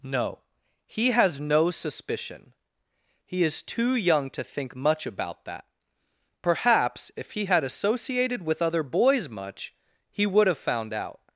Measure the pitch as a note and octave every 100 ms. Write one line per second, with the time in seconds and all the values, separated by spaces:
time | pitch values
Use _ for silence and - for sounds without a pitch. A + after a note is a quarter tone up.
0 | C3+ C3+ G#2 - _ _ _ _ _ -
1 | B3 A3+ F#3+ C#3 D3 D3+ E3+ F3 D#3 -
2 | - A#2 - E2 - _ _ _ _ _
3 | _ _ _ F3+ D#3+ - - - A#3+ B3+
4 | F3 D3+ C3+ - B2+ - C3 B2+ C#3+ D#3
5 | - F#2+ F2+ - - E2+ _ _ _ _
6 | _ _ _ _ F3 E3 B3 G#3 B2 -
7 | - - - G#3 F#3+ F3+ C3+ - G#3 A#3+
8 | - B3 B3+ A#3+ D#3+ D#3+ E3 E3 C#3+ E3+
9 | B3 C#4 D3+ G#2 G2 - - _ _ _
10 | _ - G#3 G3 G3+ E3+ - A#2+ A2 G#2+
11 | F#2 - _